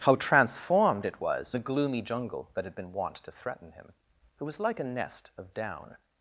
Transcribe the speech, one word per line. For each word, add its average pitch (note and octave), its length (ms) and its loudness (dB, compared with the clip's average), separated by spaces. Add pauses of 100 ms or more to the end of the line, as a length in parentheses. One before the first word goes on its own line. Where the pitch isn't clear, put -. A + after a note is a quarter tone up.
How C3+ 140 8
transformed C#3 880 4
it - 160 -4
was C#2+ 320 -2
the B2 80 -2
gloomy C3 420 0
jungle A2+ 520 -6
that F#2 100 -4
had F#2 100 -10
been F#2 200 -10
wont F#2 220 -4
to - 160 -16
threaten E2+ 420 -10
him! - 180 -20 (480)
It C#3+ 60 -6
was D3+ 120 -8
like A3+ 220 -2
a D#3 60 -4
nest B2 520 -6
of F#2+ 180 -16
down. E2+ 420 -6 (240)